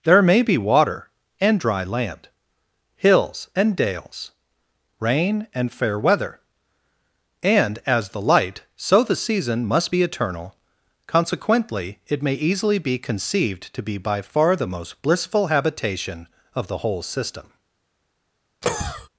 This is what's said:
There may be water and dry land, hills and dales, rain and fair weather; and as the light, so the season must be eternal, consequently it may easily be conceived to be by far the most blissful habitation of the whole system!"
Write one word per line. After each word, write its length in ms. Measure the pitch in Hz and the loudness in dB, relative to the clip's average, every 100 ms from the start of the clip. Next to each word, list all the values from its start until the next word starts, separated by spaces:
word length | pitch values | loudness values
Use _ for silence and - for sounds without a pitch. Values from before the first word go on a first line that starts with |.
There 200 | - 190 | 6 6
may 180 | 185 208 | 8 4
be 160 | 233 147 | 4 0
water 520 | 101 131 107 - - _ _ _ | 4 4 4 -2 -12 _ _ _
and 200 | 202 208 | 0 2
dry 240 | 117 98 | 0 -2
land, 460 | 92 117 107 69 - _ _ _ _ _ _ | -2 -4 -4 -8 -18 _ _ _ _ _ _
hills 540 | _ 196 175 95 - - | _ 4 4 2 -8 -8
and 220 | - 214 180 | -2 0 0
dales, 560 | 110 87 - - - _ _ _ _ _ _ _ | -2 -2 -10 -18 -18 _ _ _ _ _ _ _
rain 500 | 113 139 180 214 220 | 0 0 0 -2 -4
and 200 | 127 123 | -4 -4
fair 260 | - 117 104 | -2 -2 2
weather; 400 | 135 190 104 - _ _ _ _ _ _ _ _ _ _ | 2 2 -2 -10 _ _ _ _ _ _ _ _ _ _
and 360 | 190 214 110 104 - | 2 2 2 -2 0
as 240 | 120 110 | 0 0
the 120 | 107 | -4
light, 400 | 107 165 95 - _ _ | 2 2 2 -8 _ _
so 260 | - 214 | 2 2
the 120 | 247 - | 4 -2
season 500 | - 214 123 113 113 | -2 -2 -2 -2 0
must 280 | 139 - | 0 0
be 120 | 180 | 0
eternal, 520 | 175 - 104 85 87 _ _ _ _ _ - | -2 -2 -6 -4 -12 _ _ _ _ _ -2
consequently 920 | 165 175 147 - 233 226 107 90 104 _ | -2 0 -4 0 0 0 -6 -6 -10 _
it 140 | 143 | -2
may 120 | 143 | -2
easily 440 | 135 151 190 214 202 | 0 -2 0 0 0
be 200 | 143 123 | 0 -4
conceived 760 | - 104 - 202 120 92 - | -2 -4 -2 -2 -2 -4 -10
to 100 | - | -8
be 140 | 107 101 | -6 -6
by 240 | 101 101 | -4 -4
far 340 | - 151 160 | -2 0 2
the 140 | 185 107 | 2 -2
most 340 | 87 85 - | -6 -10 -6
blissful 440 | 143 175 - 208 175 | 0 0 0 -2 2
habitation 800 | 151 151 156 107 95 - 82 82 _ _ | 2 0 -2 -6 -4 -8 -10 -16 _ _
of 140 | - 95 | -8 -6
the 100 | 90 | -4
whole 240 | 113 92 | -4 -4
system!" 540 | - - 120 - - _ _ _ _ _ _ _ _ _ _ _ - 831 807 679 - | -6 -6 -6 -10 -20 _ _ _ _ _ _ _ _ _ _ _ -4 -4 -8 -10 -18